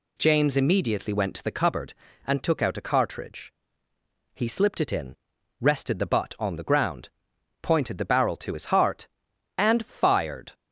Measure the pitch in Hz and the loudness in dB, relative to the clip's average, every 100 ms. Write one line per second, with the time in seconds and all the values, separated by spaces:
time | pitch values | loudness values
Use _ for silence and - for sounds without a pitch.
0 | _ _ 156 151 147 135 139 196 127 104 | _ _ 2 4 2 2 4 2 2 -2
1 | - 101 98 - 113 - 170 80 69 - | -2 0 0 -2 -6 -2 0 0 -8 -14
2 | - _ - 139 - 160 101 101 - 135 | -20 _ -2 -2 0 0 0 -2 -2 0
3 | 117 - - - - _ _ _ _ _ | 0 -4 -12 -14 -18 _ _ _ _ _
4 | _ _ _ - 117 - 202 - 147 90 | _ _ _ -4 -2 2 2 2 -2 -2
5 | 65 67 _ _ _ _ 123 147 - 95 | -6 -14 _ _ _ _ 0 0 -2 -2
6 | 92 123 - - 104 82 85 147 104 65 | 0 0 -2 -4 -4 -4 0 0 0 -6
7 | - _ _ _ _ _ - 160 135 92 | -16 _ _ _ _ _ 0 0 0 -4
8 | 98 127 110 85 - 78 - 190 113 - | 0 2 2 -2 -6 -6 0 2 2 0
9 | - _ _ _ _ - 208 233 - - | -14 _ _ _ _ -2 2 0 -2 0
10 | 165 110 80 67 - _ _ | 2 4 0 -6 -12 _ _